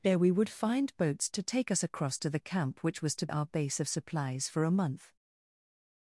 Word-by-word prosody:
There 190 -2 +5
we 180 +1 +6
would 210 +3 +3
find 255 +5 0
boats 150 -6 +1
to 205 - -3
take 250 +6 0
us 185 -3 +3
across 150 -5 -2
to 160 - -1
the 155 - -1
camp 155 -4 -3
which 165 0 -1
was 150 -4 +1
to 180 - -2
our 150 0 -1
base 150 -2 -1
of 155 - -1
supplies 140 -5 -2
for 160 -1 +1
a 165 - +2
month. 180 -8 -1
165 Hz, 215 wpm, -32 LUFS, 150-190 Hz, -, we